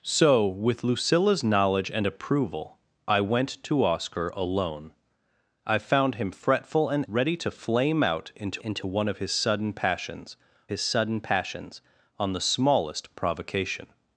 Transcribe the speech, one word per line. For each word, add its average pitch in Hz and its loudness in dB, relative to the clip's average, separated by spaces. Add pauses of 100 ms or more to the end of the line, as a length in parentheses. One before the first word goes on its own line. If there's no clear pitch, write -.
So, 127 4
with 104 -2
Lucilla's 165 2
knowledge 98 4
and 104 0
approval, 95 -4 (280)
I 104 4
went 120 0
to 143 2
Oscar 85 0
alone. 90 -2 (760)
I 110 2
found 139 2
him 101 -4
fretful 135 0
and 143 0
ready 131 0
to 110 -4
flame 135 0
out 82 -2
into 98 -8
into 107 -6
one 104 -2
of 101 -4
his 95 -4
sudden 107 0
passions 87 -6 (340)
his 101 -4
sudden 110 -2
passions, 92 -4 (380)
on 98 -2
the 87 -4
smallest 123 0
provocation. 90 -4 (240)